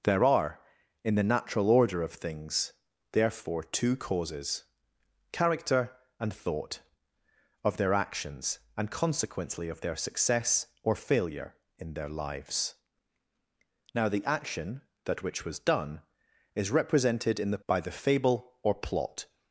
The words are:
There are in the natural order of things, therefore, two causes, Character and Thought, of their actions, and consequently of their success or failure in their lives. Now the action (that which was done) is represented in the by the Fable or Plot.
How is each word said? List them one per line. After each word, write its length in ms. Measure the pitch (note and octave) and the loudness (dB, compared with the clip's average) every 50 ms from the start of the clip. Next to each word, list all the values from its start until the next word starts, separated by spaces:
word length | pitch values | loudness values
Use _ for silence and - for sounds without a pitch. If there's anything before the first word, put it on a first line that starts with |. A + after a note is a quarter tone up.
| - | 4
There 220 | G#2+ G2 F#2+ A#2 | 2 4 6 6
are 340 | C#3 C#3 G#2+ D#2+ D2 - - - _ _ _ _ _ _ _ - | 6 6 4 2 0 -6 -10 -20 _ _ _ _ _ _ _ -2
in 120 | A2+ G#2+ | 0 2
the 80 | G#2 G2+ | 2 4
natural 460 | G#2 A#2+ A#2+ - - - A2+ G2+ G#2 | 4 2 2 0 -2 -2 2 4 6
order 320 | A#2 B2+ B2 G2+ F#2 F2 | 8 6 6 4 2 -2
of 100 | E2 D#2 | -2 -4
things, 640 | - - - E2+ D#2 D#2 D#2 D2+ - - - - _ _ _ _ _ _ _ _ | -6 -8 -8 -8 -8 -8 -10 -6 -4 -4 -4 -6 _ _ _ _ _ _ _ _
therefore, 520 | - G#2+ A2 A2+ - - - - E2+ E2 D#2+ | 2 2 2 2 0 -4 -6 -4 -4 -4 -4
two 320 | _ - - A#2+ A#2+ B2+ | _ -2 0 2 0 0
causes, 720 | B2+ - - F#2+ F2 E2+ D#2 D#2 D2 C#2+ - - - _ _ _ _ _ _ _ _ _ _ _ _ _ _ | 0 -2 -2 -2 -2 0 -4 -6 -8 -6 -6 -8 -8 _ _ _ _ _ _ _ _ _ _ _ _ _ _
Character 640 | - - E3+ E3+ E3 D#3+ - - C3+ B2+ A#2+ A2+ - - _ _ _ _ | -2 0 2 2 2 0 0 2 2 2 2 -2 -8 -20 _ _ _ _
and 140 | A2+ G#2+ G2+ | -4 -4 -4
Thought, 480 | - - F2+ D#2 D2+ - - - - _ _ _ _ _ _ _ _ _ _ _ _ _ _ _ _ - | -2 -4 -2 -2 -2 -4 -6 -10 -12 _ _ _ _ _ _ _ _ _ _ _ _ _ _ _ _ 0
of 140 | G#2+ G2 | 0 2
their 160 | - G2+ F#2+ G2 | 2 2 4 4
actions, 680 | G2+ G2 - - - - D2 C#2+ C2 C2 - - - _ _ _ | 2 2 -2 -6 -8 -8 -8 -10 -6 -6 -6 -6 -6 _ _ _
and 140 | - G#2+ A2 | -4 -4 -4
consequently 800 | - - E3 E3 D#3 - - - - - F2 - - - E2+ E2 | -2 -2 -2 0 0 -2 -4 -4 -4 -6 -6 -6 -6 -6 -6 -6
of 120 | D#2+ - | -6 -4
their 140 | - F2 D#2+ | -4 -6 -4
success 720 | - - - - - - - A#2+ A#2+ A2+ - - - - _ _ _ _ | -4 -6 -6 -2 0 0 2 2 2 2 2 0 0 0 _ _ _ _
or 120 | A2 G#2+ | 0 0
failure 600 | - - - C#3+ A#2+ F#2 E2 D2 C#2+ C2 - _ _ _ _ _ | 0 2 2 2 2 2 -2 -4 -8 -10 -10 _ _ _ _ _
in 160 | _ E2 E2 D2+ | _ -10 -8 -6
their 160 | D#2+ D2+ D2 | -6 -6 -4
lives. 680 | D2+ D2+ D2+ C#2+ C#2+ C#2 C#2 - - - - - - _ _ _ _ _ _ _ _ _ _ _ _ _ _ _ _ _ _ _ _ _ _ _ - | -4 -4 -4 -4 -6 -8 -8 -6 -4 -4 -4 -4 -8 _ _ _ _ _ _ _ _ _ _ _ _ _ _ _ _ _ _ _ _ _ _ _ -2
Now 160 | A#2+ A2 G#2+ | 0 0 2
the 160 | G2+ G2+ G2+ | 0 0 0
action 560 | C#3 D3 D3 - - - E2 D#2 F2+ B2 C#3 _ _ _ _ _ | 0 -2 -2 -4 -8 -8 -6 -6 -6 -8 -10 _ _ _ _ _
(that 160 | - F2 - | -4 -4 -2
which 240 | - F2 - - - | -4 -6 -6 -6 -8
was 140 | E2+ D#2+ - | -8 -10 -2
done) 420 | _ - D#3+ A2+ D2+ D2 D2+ D#2+ _ _ _ _ _ _ _ _ _ _ _ | _ 2 2 2 0 -6 -10 -12 _ _ _ _ _ _ _ _ _ _ _
is 160 | G#2 G2+ F#2+ | -4 -2 2
represented 680 | A#2+ D#3 - - - C#3+ B2 B2 A#2 A2+ - A2+ A2 - | 2 0 2 4 2 4 4 2 0 2 0 0 0 0
in 120 | G2 G2+ | 0 -2
the 80 | G#2 - - | -2 -4 0
by 120 | - F#2 F#2 | 0 0 2
the 120 | E2+ F2+ | 2 -4
Fable 640 | - - - C#3 C#3 C3+ B2+ B2+ B2 A#2 - - _ _ | -10 -2 0 2 2 4 4 2 2 2 -2 -14 _ _
or 120 | - G#2+ G2+ | 0 0 0
Plot. 520 | - - - - E2 B1+ - - - - _ _ _ _ _ | 0 -4 -2 -2 -2 -2 -4 -8 -12 -14 _ _ _ _ _